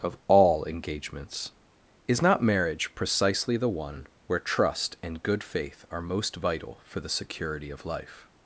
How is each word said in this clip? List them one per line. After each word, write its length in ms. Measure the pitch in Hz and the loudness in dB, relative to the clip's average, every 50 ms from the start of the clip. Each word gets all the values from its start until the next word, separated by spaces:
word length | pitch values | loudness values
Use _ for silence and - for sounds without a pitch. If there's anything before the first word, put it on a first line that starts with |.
| - | -4
Of 140 | 87 - - _ | -4 -6 -6 _
all 380 | - 98 98 95 87 80 78 - | 8 10 10 10 8 6 2 -2
engagements, 840 | 82 80 85 - 85 76 73 - - - 71 69 - - - - - _ _ _ _ _ _ _ _ _ _ _ | -4 -6 -6 -6 -6 -6 -6 -8 -10 -10 -10 -12 -10 -10 -10 -10 -10 _ _ _ _ _ _ _ _ _ _ _
is 160 | - 123 117 165 | 0 2 4 4
not 180 | 180 196 - | 4 4 6
marriage 540 | 120 113 104 95 90 82 78 - - - _ | 4 4 4 4 2 0 0 -4 -6 -6 _
precisely 600 | - 104 - - - 101 98 98 - - - 120 | -6 -4 -2 0 2 2 2 2 0 0 0 0
the 140 | 113 123 120 | 0 0 -2
one 380 | 98 78 76 71 71 69 69 - _ _ _ | -2 -2 -6 -6 -8 -12 -14 -16 _ _ _
where 140 | - 90 87 | -2 -2 -2
trust 580 | - - - - 107 80 78 - - - - _ - | -2 -2 2 4 2 2 2 -2 -6 -6 -8 _ -10
and 180 | 85 82 80 | -8 -8 -4
good 220 | - - 101 104 - | 0 0 0 0 -2
faith 420 | - - 87 73 71 - - - _ | -6 -4 -4 -4 -4 -10 -18 -16 _
are 100 | 82 85 | -10 -8
most 360 | 85 85 90 104 107 - - | -4 -2 -2 -2 -2 -4 -6
vital 420 | 87 78 90 82 78 - 57 57 - - | -2 -2 -2 -2 -2 -6 -12 -14 -16 -20
for 160 | - - 87 | -10 -10 -8
the 100 | 73 - | -6 -6
security 600 | - - - - - - 85 80 78 76 73 71 | -6 -6 -6 -8 -10 -8 -6 -6 -6 -6 -8 -10
of 160 | 71 69 - | -12 -10 -8
life 460 | 82 80 71 67 - - - - _ _ _ _ | -8 -8 -8 -8 -12 -18 -20 -20 _ _ _ _